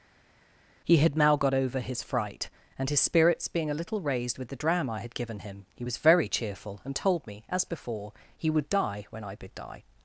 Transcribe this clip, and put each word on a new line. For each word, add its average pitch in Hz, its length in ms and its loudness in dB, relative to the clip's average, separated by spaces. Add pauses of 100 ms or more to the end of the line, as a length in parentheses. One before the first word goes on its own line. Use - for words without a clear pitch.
(840)
He 165 140 6
had 147 180 4
now 151 220 6
got 135 160 2
over 131 260 0
his 123 240 -6
fright, - 460 -4 (280)
and 135 120 -2
his 147 100 0
spirits 165 480 2
being 156 220 -2
a 147 60 0
little 175 260 -4
raised 127 360 -2
with 127 120 -6
the 131 60 -6
dram 160 340 0
I 107 100 -4
had 110 160 -10
given 113 240 -4
him, 98 340 -10
he 123 120 -8
was 123 140 -4
very 160 300 6
cheerful, 101 560 -6
and 139 120 -6
told 180 320 0
me, 104 220 -12
as 185 160 -2
before, 110 480 -6 (220)
he 156 140 -2
would 156 200 0
die 107 420 0
when 110 120 -8
I 101 120 -8
bid - 180 -14
die. 57 300 -12 (220)